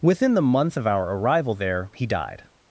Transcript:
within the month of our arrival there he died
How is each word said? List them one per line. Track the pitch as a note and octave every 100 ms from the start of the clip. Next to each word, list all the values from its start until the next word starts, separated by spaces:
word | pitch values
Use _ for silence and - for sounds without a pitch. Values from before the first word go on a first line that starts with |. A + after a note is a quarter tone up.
within | D#3+ F#3 C4
the | A3
month | C#3 B2+ D#3+ D3+
of | A2
our | G2+ F#2
arrival | G2 A2+ E3 C3
there | G2+ F#2+ F2+ F#2
he | - A#2
died | F#2+ A#1+ G1+ - _ _